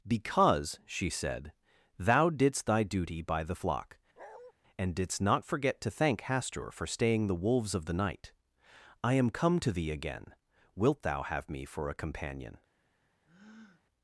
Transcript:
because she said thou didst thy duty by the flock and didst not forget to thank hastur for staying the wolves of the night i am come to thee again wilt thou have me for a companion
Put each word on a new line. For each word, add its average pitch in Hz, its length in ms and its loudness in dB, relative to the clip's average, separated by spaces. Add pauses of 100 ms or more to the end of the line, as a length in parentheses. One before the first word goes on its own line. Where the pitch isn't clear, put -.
because 104 800 4
she - 240 -2
said 69 420 -6 (460)
thou 127 320 6
didst 135 340 2
thy 110 160 4
duty 87 400 -2
by 80 220 -2
the 85 120 -4
flock - 460 -4 (800)
and 92 180 -2
didst 92 240 -2
not 113 240 4
forget 135 380 -2
to 110 80 -2
thank 147 320 2
hastur - 500 -4
for - 140 -8
staying 113 420 2
the 95 80 2
wolves 107 380 0
of 85 100 -2
the 87 100 -4
night 90 380 -4 (720)
i 123 100 2
am 127 160 4
come 170 300 2
to 117 120 0
thee 82 200 -2
again 71 420 -8 (400)
wilt 123 280 2
thou 71 220 -2
have 73 260 -6
me 69 160 -6
for 71 240 -6
a 73 40 -6
companion 69 640 -8 (1500)